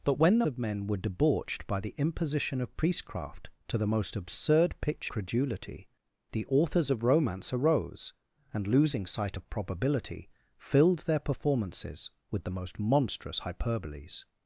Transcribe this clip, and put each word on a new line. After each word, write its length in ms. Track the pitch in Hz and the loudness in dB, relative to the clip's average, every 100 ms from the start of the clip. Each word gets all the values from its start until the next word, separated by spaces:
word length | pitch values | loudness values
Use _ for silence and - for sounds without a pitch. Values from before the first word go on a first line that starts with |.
But 140 | - 139 | -2 4
when 220 | 160 226 | 4 4
the 80 | |
of 140 | 226 123 | 2 -2
men 300 | 113 104 101 | -2 -2 -2
were 100 | 101 | -2
debauched 680 | 101 90 151 98 - - - | -2 2 2 2 -2 -10 -4
by 120 | 101 | -4
the 140 | 107 - | -4 -2
imposition 640 | 151 - 156 143 - 131 | -2 0 -2 -2 -2 -4
of 160 | 123 - | -4 -2
priestcraft 760 | 170 - - 90 73 - - _ - | 0 0 -4 -8 -6 -10 -14 _ -4
to 100 | 107 | -2
the 100 | 104 | 2
most 300 | 110 101 101 | 0 0 -4
absurd 580 | 87 - - 156 170 - | -6 -4 4 4 4 0
pitch 280 | - - - | -4 -4 -6
credulity, 800 | 110 92 117 139 95 - - - _ _ _ _ | -6 -2 0 0 -4 -8 -12 -18 _ _ _ _
the 140 | 110 - | -6 2
authors 460 | 135 165 180 139 | 2 4 2 2
of 120 | 120 | 2
romance 480 | 117 151 131 95 - | 4 4 2 -2 -4
arose, 600 | 127 147 143 82 - - _ _ _ _ | 0 2 2 -2 -8 -12 _ _ _ _
and 140 | 107 101 | -4 4
losing 380 | 127 151 131 92 | 4 4 0 -2
sight 320 | - 101 | -2 -2
of 140 | - - | -4 -6
probability, 800 | 113 98 92 127 139 - 82 - _ _ _ | -6 -4 -2 0 0 -2 -12 -12 _ _ _
filled 420 | - 135 170 175 | 2 6 6 4
their 200 | - 156 | 0 0
performances 920 | - 139 147 135 95 - 82 76 - _ _ | 0 0 2 2 0 -4 -6 -6 -8 _ _
with 140 | 104 | -4
the 80 | 95 | -4
most 260 | 92 90 - | -4 -6 -4
monstrous 640 | 107 139 123 - - - | 2 4 2 -2 -4 -6
hyperboles. 880 | 92 - 120 117 85 73 71 - - _ | -6 -2 -2 -2 -4 -10 -8 -10 -10 _